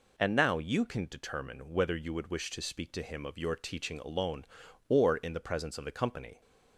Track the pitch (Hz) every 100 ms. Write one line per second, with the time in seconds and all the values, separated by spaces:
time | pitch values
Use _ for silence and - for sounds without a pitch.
0 | _ - 101 113 147 82 82 156 233 113
1 | 82 71 - 73 65 62 69 85 87 82
2 | 80 80 78 87 - - - - 82 92
3 | 78 78 71 73 82 80 - 82 - 78
4 | 69 82 92 73 - - - - _ 139
5 | 101 80 85 80 - 82 78 73 71 -
6 | 123 - 60 - _ _ _